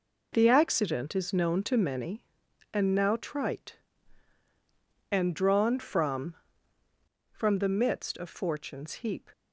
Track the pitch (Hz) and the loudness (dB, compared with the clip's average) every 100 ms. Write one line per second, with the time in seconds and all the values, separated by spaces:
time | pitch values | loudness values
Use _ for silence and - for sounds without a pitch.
0 | _ _ _ 233 226 262 320 - 180 135 | _ _ _ 4 6 6 4 0 0 -2
1 | 139 190 175 180 170 175 202 240 165 131 | -2 -4 -2 0 2 0 0 2 2 -2
2 | 127 214 _ _ _ _ _ 208 196 196 | -4 -8 _ _ _ _ _ -2 2 2
3 | 196 226 - 294 226 113 - - _ _ | 2 0 -4 -4 -4 -4 -10 -20 _ _
4 | - - _ _ _ _ _ _ _ _ | -20 -20 _ _ _ _ _ _ _ _
5 | _ 196 180 160 190 202 220 254 - 180 | _ 0 0 0 2 4 2 -2 -2 0
6 | 151 131 143 - _ _ _ _ _ _ | 0 -2 -6 -10 _ _ _ _ _ _
7 | _ _ _ - 214 202 196 196 240 - | _ _ _ -4 0 2 0 2 0 -2
8 | - - 175 - 175 151 - 139 151 - | -8 -10 -10 -4 -4 -2 -6 -12 -12 -6
9 | 226 165 - _ _ | -6 -6 -10 _ _